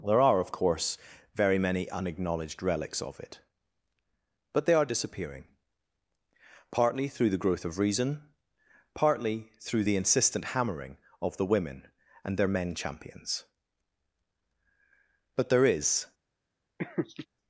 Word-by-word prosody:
There 105 +5 +5
are, 135 -8 +7
of 90 - -4
course, - - 0 0.4
very 100 -2 +3
many 90 -1 -1
unacknowledged 85 -3 -5
relics - - -2
of - - -10
it, - - -15 1.1
but 150 - 0
they 170 - +6
are 155 -2 +5
disappearing, 120 -2 -5 1.3
partly 125 +3 +1
through 125 -5 +1
the 95 0 -2
growth 90 -2 +1
of 85 +2 -7
reason, 125 +9 +1 0.7
partly 110 -7 0
through 110 -1 -1
the 105 -1 +2
insistent 95 - +4
hammering 70 -1 -3 0.2
of - - -4
the 95 - -1
women 85 -11 -1 0.4
and 100 0 -4
their 100 -2 +3
men 90 -3 -2
champions. - - -6 1.9
But - - 0
there 125 +1 +6
is 75 - +3
100 Hz, 120 wpm, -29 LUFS, 90-120 Hz, 1.9 s, are